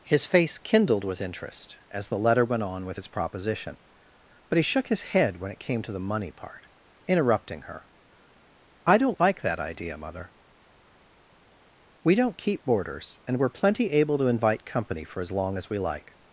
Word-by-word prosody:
His 150 -3 +5
face 170 -3 +4
kindled 210 - +3
with 95 -1 -5
interest 90 -3 -7
as 100 0 -3
the - - -3
letter 115 +4 +5
went 120 -2 -1
on 95 -1 -7
with 95 +2 -8
its 95 -2 -9
proposition, 105 +3 -5 0.7
but 170 - 0
he 165 - +6
shook 265 - +1
his 225 -5 +2
head 120 - +2
when 95 +3 -8
it - - -14
came 120 -4 -3
to 110 - -9
the 95 - -6
money 100 +1 -4
part, - - -17 0.4
interrupting - - +1
her: - - -15 1.0
"I - - +9
don't 260 -1 +1
like 185 +2 +4
that - - -1
idea, 85 -3 -7
Mother; 80 +4 -13 1.7
we 170 +3 +6
don't 245 0 +1
keep 205 -4 -3
boarders, - - -2
and 125 0 -1
we're 135 -2 +3
plenty 205 - +1
able 150 -2 +3
to 135 - +2
invite 110 -2 +1
company 80 - -4
for 85 +3 -9
as 90 - -5
long 95 0 -2
as 95 +3 -6
we 105 - -2
like. 95 - -6
110 Hz, 185 wpm, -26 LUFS, -, 1.7 s, I